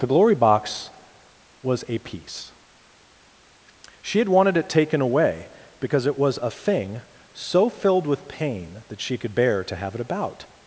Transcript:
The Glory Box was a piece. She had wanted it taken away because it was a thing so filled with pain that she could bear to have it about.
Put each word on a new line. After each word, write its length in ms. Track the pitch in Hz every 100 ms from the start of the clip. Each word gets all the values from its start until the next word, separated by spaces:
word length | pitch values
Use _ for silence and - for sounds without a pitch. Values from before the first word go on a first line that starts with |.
The 60 | 127
Glory 260 | 147 226
Box 560 | 160 113 107 - - - - - - _ _ _ _
was 240 | 131 123 -
a 120 | 113
piece. 540 | - 87 82 - - - _ _ _ _ _ _ _ _ _ _ _ _ - -
She 160 | - 202
had 100 | 214
wanted 300 | 185 196 175
it 100 | -
taken 320 | 160 151 151
away 500 | 131 135 147 82 - - - -
because 280 | 131 143 127
it 100 | 131
was 220 | 139 123
a 100 | 120
thing 540 | - - 180 95 113 - - -
so 340 | - - 180 233
filled 380 | - 202 185 151
with 200 | 139 -
pain 580 | - 151 104 82 101 -
that 140 | 104
she 160 | - 127
could 180 | 113
bear 300 | 104 123 101
to 120 | 92 90
have 200 | 98 107
it 40 |
about. 460 | 117 190 127 90 - -